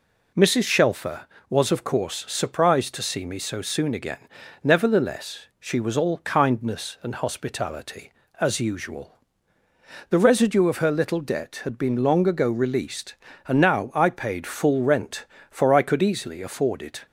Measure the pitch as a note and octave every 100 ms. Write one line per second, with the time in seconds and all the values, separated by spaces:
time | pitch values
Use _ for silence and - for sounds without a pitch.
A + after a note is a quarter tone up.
0 | _ _ _ - F#3+ B3+ - - C#3 -
1 | - E2+ - - _ C3+ C3 E3+ - B2+
2 | F2+ - - - C3+ - E3+ D3+ - -
3 | - - F2+ F#2+ - G#2+ - - D3+ G#2+
4 | E2 C#2 _ - - - C3 F3 A3+ G#3+
5 | A2+ - - - - _ - B2+ A2 A#2+
6 | E3+ E3 - D#3 C#3 A2+ A#2 G2+ - -
7 | A#2+ - B2 - - - F2 D2+ - -
8 | - _ _ - D3+ - A2+ F#2+ - D2+
9 | C#2 _ _ _ _ _ _ _ _ -
10 | - E3+ G#3+ A#3 A3+ G3+ F3 - D#3+ D3+
11 | D3+ E3+ D3 E2 D#2+ - C3+ A#2 C3 A#2+
12 | C3+ E3 F#3 E3 B2 A#2 B2+ C3 D2+ -
13 | - - - - - C3+ F3+ B2+ G#2+ D3
14 | F3 - A#2 F2+ - - D3+ C3+ B2+ C#3+
15 | - - - - - - C3+ C#3+ C3+ C#3
16 | G3 E3 F2+ E2 F#2 - C3+ F2 D2 -
17 | -